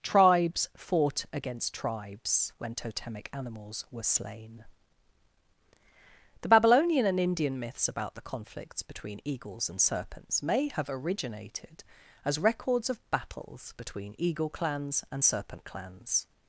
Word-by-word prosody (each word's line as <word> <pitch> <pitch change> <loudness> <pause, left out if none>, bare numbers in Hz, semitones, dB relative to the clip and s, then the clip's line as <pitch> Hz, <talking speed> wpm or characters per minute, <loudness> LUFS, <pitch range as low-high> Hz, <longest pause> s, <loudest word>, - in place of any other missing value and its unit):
Tribes 180 -4 +6
fought 150 -6 0
against 125 -5 -4
tribes 105 -1 -1
when 115 -1 -7
totemic 115 -2 -7
animals 115 -5 -8
were 115 -2 -10
slain. 110 +2 -1 1.8
The - - -6
Babylonian 240 +6 +7
and 185 -2 +2
Indian 160 -7 0
myths 120 0 0
about - - -6
the - - -12
conflicts - - -8
between 105 0 -11
eagles 130 -6 -4
and 90 +2 -12
serpents - - +2
may 260 - +1
have 155 - -4
originated 130 - -6 0.4
as 145 +1 +1
records 235 +4 +1
of 255 - -3
battles - - -6
between 100 +1 -10
eagle 160 -2 -1
clans 145 -3 -2
and 135 0 -3
serpent - - +3
clans. 95 0 -2
140 Hz, 125 wpm, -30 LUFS, 110-180 Hz, 1.8 s, Babylonian